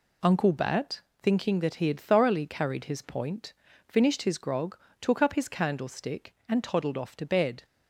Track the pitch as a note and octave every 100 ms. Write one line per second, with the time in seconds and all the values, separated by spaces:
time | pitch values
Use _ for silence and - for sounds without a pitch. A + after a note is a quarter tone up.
0 | _ _ F3+ F3+ G3+ D3 - F3 C#4+ -
1 | _ _ - G3 - F#3+ D#3+ - D#3+ C#3+
2 | - G#3+ B3 F3 D3 - C#3+ C3 - C#3
3 | - B2 B2+ G#3 - _ _ - _ A3+
4 | C4 C#4+ - - - C3 E3+ - _ _
5 | - A#3+ C#4+ D4 - - D#3+ C#3+ C3 -
6 | B2 D3+ - _ - A#3 - F3 D3+ C3+
7 | B2 - D3+ F#3 C#3+ A#2+ _ _